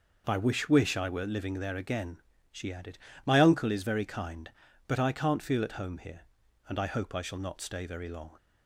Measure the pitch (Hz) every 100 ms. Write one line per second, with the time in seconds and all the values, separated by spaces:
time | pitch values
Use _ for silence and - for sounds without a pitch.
0 | _ _ - 101 117 - - 147 113 -
1 | 92 87 98 104 95 95 98 95 95 120
2 | 87 87 _ _ _ - 98 90 90 -
3 | - - - 139 160 160 117 101 101 107
4 | 101 - 85 82 80 _ - _ - 123
5 | 131 135 156 147 - 127 104 - 92 87
6 | - 85 - _ _ _ - 104 98 120
7 | 101 92 87 92 95 - - 90 87 85
8 | 87 85 78 - _ _